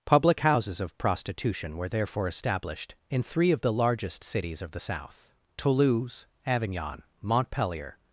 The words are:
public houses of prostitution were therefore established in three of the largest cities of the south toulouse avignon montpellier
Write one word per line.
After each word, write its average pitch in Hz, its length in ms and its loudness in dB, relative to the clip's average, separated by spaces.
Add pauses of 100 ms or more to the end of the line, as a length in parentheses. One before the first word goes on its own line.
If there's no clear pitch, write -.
public 160 360 6
houses 110 400 2
of 90 160 -6
prostitution 92 800 -2
were 90 120 -4
therefore 107 380 -2
established 90 680 -4 (140)
in 127 140 -2
three 175 280 2
of 147 100 2
the 120 120 2
largest 117 500 0
cities 85 380 -4
of 78 100 -8
the 85 100 -4
south - 540 -6 (240)
toulouse 131 720 2 (200)
avignon 95 560 -4 (180)
montpellier 101 800 -2 (140)